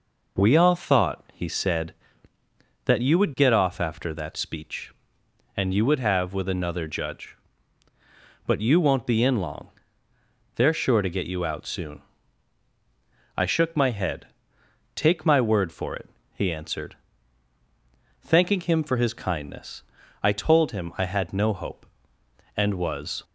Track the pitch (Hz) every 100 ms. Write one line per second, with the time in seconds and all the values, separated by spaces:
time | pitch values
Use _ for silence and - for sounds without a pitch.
0 | _ _ _ - 104 151 180 175 - 127
1 | 82 - - _ 87 - 95 82 82 -
2 | _ _ _ _ _ _ _ _ - 117
3 | 127 175 196 139 135 110 90 - 85 -
4 | 82 78 78 - - 80 76 - - _
5 | _ _ _ _ _ - 95 98 117 147
6 | 117 92 92 95 92 92 87 85 80 -
7 | 76 - - - _ _ _ _ _ _
8 | _ _ - _ - 107 110 170 151 135
9 | - 113 123 120 82 - - _ _ _
10 | _ _ _ _ _ - 135 156 - 113
11 | 95 90 82 90 85 78 - - 78 71
12 | _ _ _ _ _ _ _ _ _ _
13 | _ _ _ - 92 - 165 156 135 101
14 | 87 71 - _ _ _ _ _ _ -
15 | 156 175 165 143 113 107 87 - 73 71
16 | - _ _ _ 98 80 78 - 76 -
17 | _ _ _ _ _ _ _ _ _ _
18 | _ _ - 165 175 196 165 160 151 120
19 | 120 - - 80 73 76 - - _ _
20 | - _ 104 104 - 160 156 98 85 -
21 | 90 98 90 95 110 98 78 - - _
22 | _ _ _ _ _ - 104 95 85 73
23 | 76 - -